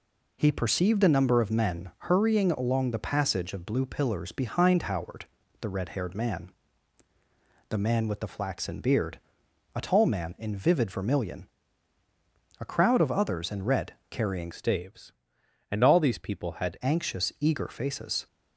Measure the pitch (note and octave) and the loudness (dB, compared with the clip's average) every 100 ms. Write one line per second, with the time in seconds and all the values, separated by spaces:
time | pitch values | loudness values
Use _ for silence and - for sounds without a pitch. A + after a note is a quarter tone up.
0 | _ _ _ _ D3 D3 C3 - G3 G#3+ | _ _ _ _ 2 2 -2 2 2 4
1 | F#3+ C#3 C3 A#2+ G#2 A2+ G#2+ E2+ F#2 _ | 4 6 6 4 4 2 0 -2 -8 _
2 | - F#3 A3 G#3+ F#3+ D#3 B2 C3 C3 A2+ | 0 2 4 2 2 0 0 0 0 -2
3 | - D3 C#3 G2+ F2+ F#2 F2+ A#2+ C3 - | 0 0 2 0 -2 -6 -4 -2 -2 -2
4 | C3+ F#2 F2 - B2 - F3+ F3+ - F#2 | -2 -2 -4 -6 -4 2 4 2 0 -4
5 | F2+ - - _ _ _ G#2+ F#2+ F2+ F#2+ | -4 -12 -16 _ _ _ -6 -4 -4 -4
6 | F#2 F#2+ A#2+ E2 F2+ _ _ _ _ _ | -4 -2 -4 -4 -8 _ _ _ _ _
7 | _ _ _ _ _ _ _ G#2+ G#2 A#2 | _ _ _ _ _ _ _ -2 2 2
8 | A2 G#2 G2+ - G2 - - F2 A#2 C3+ | 0 -2 -6 -4 -6 -4 -8 -4 0 2
9 | D#2+ - _ _ _ _ _ B2 - G3 | 0 -8 _ _ _ _ _ -10 0 2
10 | G#3 G2 E2+ - A2 G2 B2 E3 G#2+ - | 2 0 -4 -6 -6 -2 0 2 0 -2
11 | G2 C#3+ G2 D2 F#2+ _ _ _ _ _ | 0 0 -2 -8 -14 _ _ _ _ _
12 | _ _ _ _ _ _ - - G3 B3 | _ _ _ _ _ _ -4 2 4 4
13 | C#3 A#2 - E2+ E2+ G2+ G2 B2+ - - | 2 2 0 -2 -4 -4 0 0 -2 -14
14 | _ - G#2+ F#2 F2 - - F#2 F#2 - | _ -4 -2 -2 -6 -4 -2 -2 -4 -16
15 | - _ _ _ _ _ _ G#2+ B2+ F3 | -20 _ _ _ _ _ _ 4 6 6
16 | D3+ A#2 - G2 F2 - F2+ G2 C3 D#3+ | 4 0 -6 -6 -6 -4 -4 -2 -2 -2
17 | - F#2 - - D3+ D3+ - - C3+ - | -2 -4 -6 -2 0 0 -4 -4 -6 -6
18 | - - - _ _ | -8 -8 -8 _ _